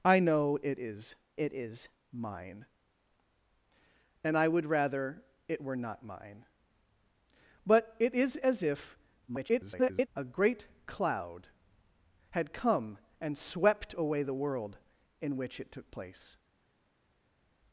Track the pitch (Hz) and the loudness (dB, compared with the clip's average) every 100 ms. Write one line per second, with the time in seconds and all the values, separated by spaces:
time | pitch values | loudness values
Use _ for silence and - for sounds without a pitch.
0 | 185 190 170 151 147 147 143 135 120 104 | 8 8 8 6 4 2 0 -2 -6 -8
1 | 110 - _ - 151 - 117 117 - _ | -12 -16 _ -4 -4 -4 -8 -10 -16 _
2 | _ 120 113 92 90 98 123 _ _ _ | _ -8 -6 -8 -10 -14 -20 _ _ _
3 | _ _ _ _ _ _ _ _ _ _ | _ _ _ _ _ _ _ _ _ _
4 | _ _ 156 156 160 170 151 156 143 135 | _ _ 0 4 4 4 2 2 2 0
5 | 135 160 - _ - 165 139 131 117 104 | -4 -8 -20 _ -6 -6 -4 -4 -6 -8
6 | 110 92 104 104 - _ _ _ _ _ | -12 -14 -14 -18 -20 _ _ _ _ _
7 | _ _ _ _ _ _ 185 226 220 - | _ _ _ _ _ _ 4 4 4 -2
8 | 240 247 269 - 262 220 165 143 - - | 0 2 0 2 0 2 -2 -2 -8 -20
9 | _ _ - 120 127 240 196 - 254 190 | _ _ -8 -8 0 0 0 -2 0 2
10 | 269 - 127 147 208 247 - - - - | -2 -4 -8 2 2 2 -12 -20 -16 -2
11 | 175 113 87 87 - _ _ _ _ _ | -2 0 -4 -10 -16 _ _ _ _ _
12 | _ _ _ 175 151 - 240 170 110 101 | _ _ _ -6 -6 -2 0 2 -2 -12
13 | _ _ 160 147 - 175 202 208 - 175 | _ _ -6 -4 -6 4 4 4 -6 -4
14 | 151 147 139 135 143 131 104 98 _ _ | 0 0 0 -2 -2 -2 -4 -10 _ _
15 | _ _ 147 131 123 - - 135 - - | _ _ -4 -4 -6 -8 -12 -14 -12 -12
16 | 92 - - - _ _ _ _ _ _ | -12 -14 -18 -20 _ _ _ _ _ _
17 | _ _ _ _ _ _ _ | _ _ _ _ _ _ _